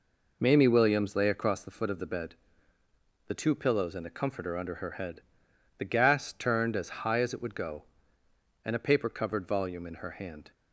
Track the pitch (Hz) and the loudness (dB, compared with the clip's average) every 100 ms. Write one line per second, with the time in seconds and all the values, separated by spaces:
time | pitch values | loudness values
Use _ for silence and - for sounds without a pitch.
0 | _ _ _ _ 123 147 131 117 110 104 | _ _ _ _ 6 8 8 8 6 4
1 | 101 101 101 98 113 95 - - 107 92 | 2 2 2 2 0 -2 -6 -6 -6 -4
2 | 80 90 82 - _ _ _ _ _ _ | -6 -6 -8 -14 _ _ _ _ _ _
3 | _ _ _ 101 156 143 135 107 87 90 | _ _ _ -2 -2 0 0 0 0 -4
4 | 82 - 139 - 90 87 87 85 90 - | -10 -4 -4 -4 -6 -4 -4 -6 -8 -6
5 | 92 - _ _ _ _ _ _ 92 117 | -8 -8 _ _ _ _ _ _ -2 4
6 | 131 143 - - 123 113 113 107 85 - | 4 4 -4 -6 -2 0 0 -2 -6 -6
7 | 110 113 123 - 120 - 85 76 - _ | -2 0 -2 -4 -8 -6 -8 -8 -16 _
8 | _ _ _ _ _ _ - 117 - 143 | _ _ _ _ _ _ -6 -4 2 2
9 | 117 - 110 107 90 101 92 87 87 82 | 2 -4 -4 -4 -2 -2 -2 -6 -10 -10
10 | 90 - 95 78 78 _ _ | -10 -8 -10 -10 -18 _ _